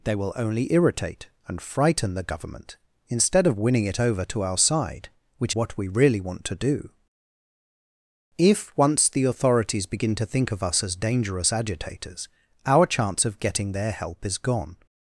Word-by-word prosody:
They 110 Hz, -, -1 dB
will 100 Hz, -1 st, -5 dB
only 115 Hz, +1 st, -3 dB
irritate 170 Hz, -1 st, +1 dB, 0.2 s
and 90 Hz, -, -9 dB
frighten 135 Hz, -, 0 dB
the 95 Hz, +1 st, -6 dB
government -, -, -11 dB, 0.3 s
instead 125 Hz, +11 st, +3 dB
of 130 Hz, -12 st, +2 dB
winning 115 Hz, 0 st, +2 dB
it 95 Hz, +1 st, -4 dB
over 115 Hz, -6 st, 0 dB
to 110 Hz, -, -5 dB
our 95 Hz, -1 st, -4 dB
side, 155 Hz, -, +2 dB, 0.3 s
which 115 Hz, -3 st, -2 dB
what 115 Hz, 0 st, -4 dB
we 100 Hz, -2 st, -4 dB
really 120 Hz, +2 st, +3 dB
want 90 Hz, -1 st, -10 dB
to -, -, -4 dB
do. -, -, -3 dB, 1.5 s
If 200 Hz, +4 st, +3 dB
once 145 Hz, 0 st, +5 dB
the 135 Hz, -, -1 dB
authorities 120 Hz, -5 st, +1 dB
begin 110 Hz, +1 st, -3 dB
to 110 Hz, 0 st, -3 dB
think 130 Hz, -1 st, -2 dB
of 105 Hz, -, -6 dB
us 90 Hz, +1 st, +2 dB
as 90 Hz, -3 st, -4 dB
dangerous 100 Hz, -4 st, 0 dB
agitators 110 Hz, -7 st, -7 dB, 0.4 s
our 155 Hz, +7 st, +6 dB
chance 100 Hz, -, +1 dB
of 110 Hz, -3 st, -6 dB
getting 100 Hz, -2 st, -2 dB
their 100 Hz, +3 st, -3 dB
help 85 Hz, +3 st, -10 dB
is 95 Hz, -2 st, -2 dB
gone." 115 Hz, -, -4 dB
110 Hz, 170 wpm, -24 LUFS, 95-125 Hz, 1.5 s, our